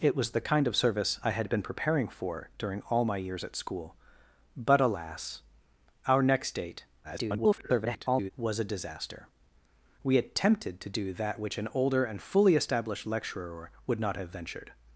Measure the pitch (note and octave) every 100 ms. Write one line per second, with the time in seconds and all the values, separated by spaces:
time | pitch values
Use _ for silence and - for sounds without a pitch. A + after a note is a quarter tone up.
0 | D3+ C3+ A#2 A#2 - D3+ C3 - B2 G#2
1 | G2 - A#2 G#2+ G#2 G#2+ - - - D#3+
2 | A2 - F#2 D#2+ - - G#2 G2 - A#2+
3 | A#2 G2 F#2 F#2 - - - F#2 D#2+ -
4 | - - - _ _ - A#2 C#3 B2+ F#2
5 | E2 E2 - - - - _ _ _ _
6 | - C3 C3 C3+ - A2+ F2 - - _
7 | - - A2 G#2 A2+ - - A#2+ A2+ A2
8 | - B2+ G2 - A2+ G#2 G#2 G2 E2+ D#2
9 | - A2 - _ _ _ _ _ _ _
10 | C3+ C3 - - G3+ G#3+ G2 F2+ G#2+ G#2
11 | F#2+ F#2 G#2+ G#2+ G#2+ - A2 C3+ C3+ C3
12 | A#2+ G2+ - F#3+ G#3 D3+ - B2 A2 G2+
13 | A2 A2 - G2 E2+ E2+ E2 - - A2
14 | G#2+ G2 F2 F2+ E2+ - - - -